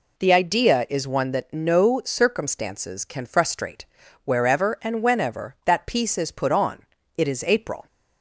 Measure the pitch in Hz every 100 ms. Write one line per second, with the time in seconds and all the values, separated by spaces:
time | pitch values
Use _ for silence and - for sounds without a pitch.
0 | _ _ 185 180 175 208 247 131 117 139
1 | 135 135 131 131 - 156 160 170 208 254
2 | - - 240 - 143 - 104 98 - 92
3 | - 135 123 - 165 - 90 - - _
4 | - _ - 123 123 147 196 - 226 226
5 | 240 240 135 - 110 _ - 180 - 240
6 | 233 - 160 - 135 170 151 - _ _
7 | _ - 147 127 - 214 - - - _
8 | _ _